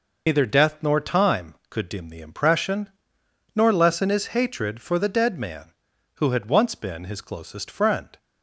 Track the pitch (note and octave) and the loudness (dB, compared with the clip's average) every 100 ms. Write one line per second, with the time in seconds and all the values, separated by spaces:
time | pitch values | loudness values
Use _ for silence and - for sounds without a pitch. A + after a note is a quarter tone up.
0 | _ _ D#3+ D3 A#2+ C3+ D3+ - D3 D3 | _ _ 0 2 2 4 2 2 0 0
1 | D3 F3+ G3+ G#2+ D#2+ - _ A#2 F2+ G2 | 2 2 2 0 -4 -20 _ -6 -4 -8
2 | E2 E2 D#2 - D3+ D#3+ - G3+ G3+ _ | -10 -14 -14 0 2 2 -2 -4 -6 _
3 | _ _ _ _ _ G#3+ A3+ F#3 E3+ E3 | _ _ _ _ _ 2 2 6 4 4
4 | G3 G#3 - A#3+ B3 - G#2+ A2+ - F3 | 0 0 -2 -2 -2 -2 -4 -4 -4 -2
5 | G3+ A3+ A#3+ F3+ G2 D#2 - _ _ _ | 0 0 0 -2 -8 -8 -16 _ _ _
6 | _ _ D3 B2 G#2 D#3+ A#3+ - G2+ E2 | _ _ 0 0 2 2 2 -4 -8 -8
7 | F#2 G2+ - F2 E2 G2+ - - G#3+ C3+ | -8 -10 -8 -10 -10 -12 -12 -2 0 0
8 | - - _ _ | -8 -20 _ _